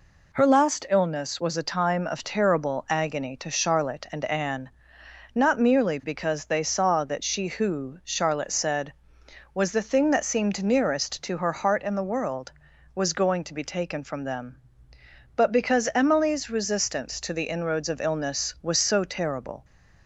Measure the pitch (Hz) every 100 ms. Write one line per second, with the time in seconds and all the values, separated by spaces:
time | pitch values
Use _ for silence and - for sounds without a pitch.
0 | - _ _ - 277 269 294 - - 196
1 | 175 151 139 - 170 160 - 180 175 180
2 | 180 160 - 208 202 165 147 135 - 160
3 | 160 143 131 131 160 - 175 160 143 127
4 | - 151 143 156 143 135 131 _ - -
5 | - - - 233 285 294 240 269 214 147
6 | 139 147 165 151 - 156 156 - 185 165
7 | 143 143 - - 185 - 214 151 131 160
8 | - - 170 147 - - 156 147 143 -
9 | _ - - - - 190 190 220 208 262
10 | 302 277 - 226 208 196 196 262 202 143
11 | - - - 170 175 165 196 208 202 202
12 | 190 247 190 131 131 - - - - -
13 | 185 170 185 185 160 151 147 180 175 151
14 | 143 143 135 127 123 123 - _ - -
15 | - - - - 233 247 - 254 226 247
16 | 277 311 311 302 - 226 202 208 - 147
17 | - - - 165 160 170 165 160 156 151
18 | 160 156 143 139 - - 160 165 - 208
19 | 180 - 165 131 131 - _ _ _ _